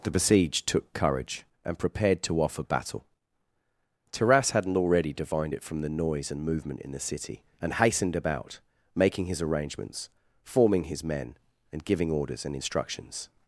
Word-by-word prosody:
The - - -2
besieged 95 -4 +5
took - - 0
courage, 65 -3 -1 0.2
and - - -5
prepared 100 -4 +1
to 80 -2 +1
offer 75 - -1
battle. - - -3 1.1
Taras 130 +4 +6
hadn't 95 -4 +1
already 85 -4 +3
divined 80 -1 -3
it - - -6
from 80 -1 -6
the 75 - -3
noise 80 -3 -2
and 75 +1 -6
movement 80 -5 -4
in 70 - -11
the 70 - -8
city, - - -6 0.2
and - - -3
hastened 105 -6 +3
about, 80 -5 -3 0.3
making 95 0 +3
his 90 -1 -4
arrangements, 75 -3 -4 0.3
forming 105 -9 +4
his 85 - -7
men, 70 -7 -5 0.4
and 75 0 -9
giving 85 -5 +1
orders 75 -2 -3
and 70 0 -5
instructions. 65 - -5
80 Hz, 160 wpm, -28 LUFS, 75-95 Hz, 1.1 s, Taras